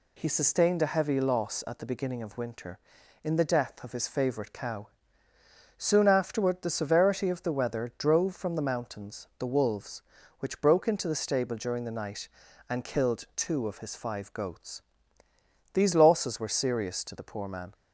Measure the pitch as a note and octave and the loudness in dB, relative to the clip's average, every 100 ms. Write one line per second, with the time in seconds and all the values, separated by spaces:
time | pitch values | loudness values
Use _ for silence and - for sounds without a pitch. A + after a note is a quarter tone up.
0 | _ - D#3 - D3+ - F3 F3 D3+ D#3+ | _ -6 -4 -2 0 2 2 2 0 0
1 | D3 C3+ C3+ B2 G#2 - - A#2+ A#2+ A#2+ | 0 0 2 0 -2 -8 -10 -10 -8 -6
2 | C3 B2 G#2+ - A#2+ A2+ F2+ E2+ _ - | -4 -6 -8 -8 -8 -8 -14 -14 _ -20
3 | _ _ D#3 D#3+ D#3+ E3 B2+ - - B2 | _ _ -2 0 2 2 0 -8 -10 -8
4 | - - C3 A2+ G#2 - B2 G#2+ G#2 _ | -4 0 0 -2 -10 -8 -8 -8 -10 _
5 | _ _ _ _ _ _ _ _ - G#3 | _ _ _ _ _ _ _ _ 2 4
6 | G#3 F#3+ F3+ - F#3 F3+ E3+ - C#3+ E3 | 6 4 2 0 0 0 -4 -4 4 6
7 | G3 F#3+ F#3+ F3 E3+ C#3 A#2+ A2+ A#2+ _ | 6 4 -2 -2 -2 0 0 -2 -6 _
8 | D3 D#3+ F#3+ - F3+ E3 C#3 B2 B2 - | 4 4 2 -4 -4 -2 -2 -2 -6 -12
9 | G2+ - - _ B2+ C3+ B2+ G#2 - - | -12 -14 -20 _ 0 2 2 0 -8 -18
10 | _ _ - _ C3+ - D3 F3+ - G#3 | _ _ -20 _ -10 2 4 6 4 -2
11 | E3+ D3+ - C3+ B2 A2+ B2 A#2+ A#2+ A2+ | -2 -4 -2 -2 -2 -4 -4 -4 -4 -6
12 | G2+ G#2 - _ - - _ B2 - D3+ | -8 -10 -16 _ -20 -20 _ -6 -2 0
13 | B2+ A2+ - - - D3+ A2 - A2 - | 0 0 -6 -6 -2 -2 -2 -6 -12 -8
14 | A#2 G#2 G2 - F#2+ E2+ - - _ _ | -6 -6 -8 -6 -6 -8 -16 -18 _ _
15 | _ _ _ _ _ _ _ F#3+ G3 E3+ | _ _ _ _ _ _ _ 0 2 8
16 | D#3 E3+ B2+ - A2 - C3 A#2+ F#2+ - | 8 8 -2 -6 -6 -2 -2 0 -2 -6
17 | - F#2 - G#2+ G2 F#2+ F2+ - _ | -10 -14 -12 -10 -8 -8 -12 -18 _